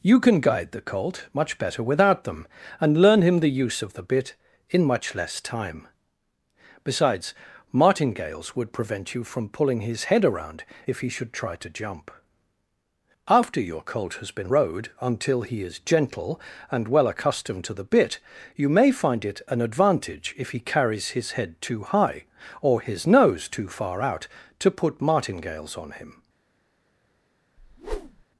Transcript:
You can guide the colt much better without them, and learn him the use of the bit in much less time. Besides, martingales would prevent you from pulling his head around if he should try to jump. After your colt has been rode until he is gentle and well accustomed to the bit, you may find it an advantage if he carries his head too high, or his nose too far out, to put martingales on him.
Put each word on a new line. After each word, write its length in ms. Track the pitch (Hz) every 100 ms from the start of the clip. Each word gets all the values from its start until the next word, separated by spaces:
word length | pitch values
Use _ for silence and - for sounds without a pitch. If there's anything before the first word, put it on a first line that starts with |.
You 160 | 180 254
can 200 | 254 185
guide 320 | 131 110 85
the 100 | 107
colt 460 | - 98 98 - -
much 280 | 139 156 -
better 240 | 92 -
without 400 | 113 147 196 185
them, 240 | - 80 - - - -
and 220 | 160 151
learn 200 | 196 220
him 180 | 175 175
the 220 | 156 131
use 220 | 123 -
of 100 | 101
the 80 | -
bit 320 | 92 131 127 - _ _ _
in 160 | 180
much 300 | 151 120 -
less 260 | 98 85 -
time. 480 | - 120 98 78 - _ _ _ _ _ _ _ _ _
Besides, 520 | - - 143 98 - - - - _
martingales 840 | 127 170 190 139 98 80 80 -
would 180 | - 113
prevent 400 | - 107 104 95
you 100 | 123
from 260 | 113 - 107
pulling 320 | - 143 120
his 240 | 107 113
head 200 | - 226
around 380 | 185 90 78 80 - - -
if 140 | 127
he 80 | 123
should 240 | - 117
try 240 | - 107 85
to 120 | -
jump. 440 | - 107 87 - - _ _ _ _ _ _ _ _ _ _ -
After 340 | 233 233 -
your 220 | 92 78
colt 320 | - 120 95
has 160 | - 95
been 220 | - 95
rode 420 | 139 95 87 - _
until 440 | 123 113 - 127
he 180 | 101 113
is 160 | 90 -
gentle 640 | - 160 135 - 85 165 - - -
and 160 | 123 110
well 200 | 147 123
accustomed 560 | - 147 - - 95 -
to 80 |
the 160 | 98 98
bit, 280 | 233 - - _ - - -
you 140 | 143
may 200 | 170 277
find 340 | 254 151 117
it 180 | 101 - -
an 140 | 120
advantage 720 | 117 117 202 - - - - -
if 160 | 127
he 220 | 120 -
carries 360 | 151 123 107 -
his 220 | 123 113
head 220 | - 95 82
too 220 | - 113
high, 400 | - 208 185 73 _ _ - -
or 200 | 143 117
his 240 | - 92 165
nose 420 | 247 196 92 -
too 200 | - 98
far 340 | - 98 92
out, 260 | 131 - - - - _
to 140 | 196
put 280 | - 165 -
martingales 760 | 143 160 117 90 82 78 78 -
on 140 | 78
him. 320 | - 76 - _ _ _ _ _ _ _ _ _ _ _ _ _ _ - - 349 427 - _ _